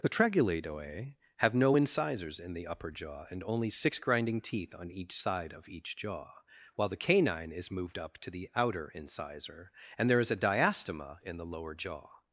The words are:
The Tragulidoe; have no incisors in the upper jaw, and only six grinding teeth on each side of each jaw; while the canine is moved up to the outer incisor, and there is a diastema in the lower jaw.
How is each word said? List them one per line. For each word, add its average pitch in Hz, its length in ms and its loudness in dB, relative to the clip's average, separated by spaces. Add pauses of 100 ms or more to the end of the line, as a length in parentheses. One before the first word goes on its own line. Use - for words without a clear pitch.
The 170 80 2
Tragulidoe; 90 1040 2 (240)
have 113 160 4
no 135 240 6
incisors 143 640 2
in 87 140 -8
the 85 140 -6
upper 85 220 -8
jaw, 76 420 -10
and 92 120 -8
only 113 260 0
six - 300 2
grinding 117 400 2
teeth 101 340 -4
on 87 180 -10
each 90 200 -8
side 90 400 0
of - 160 -16
each 82 300 -10
jaw; 90 380 -8 (420)
while 104 100 4
the 92 80 -2
canine 95 560 2
is 87 180 -6
moved 92 300 -4
up 80 200 -10
to - 120 -10
the 92 240 -10
outer 104 400 0
incisor, 78 760 -10 (240)
and 117 120 4
there 123 120 6
is 117 100 2
a 110 60 2
diastema 98 840 2
in 87 120 -8
the 85 100 -6
lower 82 300 -8
jaw. 80 440 -10 (140)